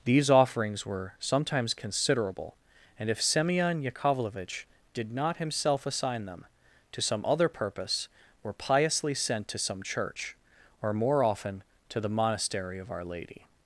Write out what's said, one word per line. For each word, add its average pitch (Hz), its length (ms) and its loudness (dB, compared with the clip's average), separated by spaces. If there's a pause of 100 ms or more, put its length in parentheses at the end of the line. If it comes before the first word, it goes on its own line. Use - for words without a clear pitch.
These 139 260 4
offerings 127 560 6
were 95 340 -6
sometimes 135 540 0
considerable, 101 800 -2 (440)
and 107 100 -2
if 110 120 0
Semyon 175 640 2
Yakovlevitch 120 840 -2 (280)
did 113 180 -6
not 147 260 -2
himself 151 480 0
assign 123 400 -4
them 90 200 -12 (460)
to - 100 -6
some 107 240 0
other 160 220 4
purpose - 600 -4 (360)
were 104 100 -6
piously 147 600 2
sent 113 360 -2
to 98 100 -6
some 98 240 -4
church - 520 -6 (460)
or 107 120 0
more 131 300 4
often 101 400 0 (260)
to - 100 -2
the 104 100 -2
monastery 104 680 0
of 95 100 -12
Our 87 160 -6
Lady. 87 380 -10 (220)